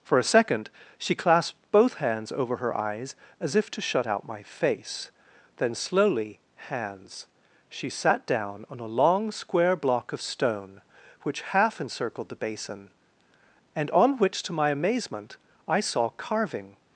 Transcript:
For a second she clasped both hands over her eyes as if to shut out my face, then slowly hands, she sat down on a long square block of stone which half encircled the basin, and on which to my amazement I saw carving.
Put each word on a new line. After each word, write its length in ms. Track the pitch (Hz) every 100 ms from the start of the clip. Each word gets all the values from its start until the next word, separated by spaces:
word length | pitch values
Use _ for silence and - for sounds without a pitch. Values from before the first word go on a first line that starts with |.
For 140 | - 135
a 60 |
second 460 | - 226 226 117 107 - - _
she 180 | -
clasped 420 | 175 185 165 - - _
both 240 | 208 247
hands 360 | - 135 110 110
over 260 | - 123 120
her 180 | 120
eyes 400 | - 107 107 135 - - _
as 160 | 160
if 160 | 202 -
to 100 | -
shut 260 | - 135 120
out 200 | 101 -
my 160 | 107
face, 680 | 101 - 156 107 - - - _ _ - _ -
then 180 | 123
slowly 640 | 117 - 180 208 127 107 104 _ - -
hands, 600 | 131 104 98 95 - - _ _ _ _
she 200 | - 135
sat 360 | - 165 247
down 400 | - 123 101 101 110
on 100 | 123
a 60 |
long 460 | 113 117 147 190 220
square 440 | - - 175 175
block 360 | 180 135 123 -
of 100 | 139
stone 600 | - - 131 104 98 98 _ - - -
which 180 | 156 143
half 380 | - 190 220 -
encircled 500 | 131 - 120 - 107
the 60 |
basin, 540 | 123 110 107 - 101 101 _ _ _ _ _ _ _ _
and 140 | - 147
on 260 | 170 240 269
which 260 | 190 -
to 100 | -
my 160 | 165 147
amazement 680 | 143 175 247 - 107 107 - _ _ -
I 120 | 175
saw 300 | 208 131 117
carving. 680 | - - 220 208 113 98 98 _